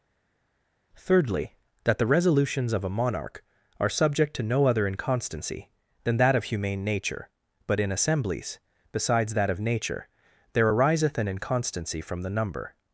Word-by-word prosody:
Thirdly, 175 - +1 0.3
that - - +3
the - - +2
Resolutions 140 -6 +3
of 100 - -1
a 95 - -2
Monarch, 120 +4 -3 0.4
are - - +2
subject 150 -1 +2
to 125 - -3
no 130 +5 +3
other 110 -5 +3
Inconstancy, 100 - -4 0.3
than 120 -1 +1
that 130 +1 +6
of 115 - +1
Humane 100 -3 -3
Nature; 105 -2 -3 0.4
but 105 0 0
in 100 -2 0
Assemblies, 155 - 0 0.3
besides 115 -2 +1
that 100 -3 +1
of 95 - -2
Nature, 115 0 -3 0.4
there 115 -1 +4
ariseth 140 +5 +3
an 105 - 0
Inconstancy 95 -5 -3
from 90 +2 -7
the 95 - -5
Number. 105 -2 -4
115 Hz, 150 wpm, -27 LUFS, 100-135 Hz, 0.4 s, that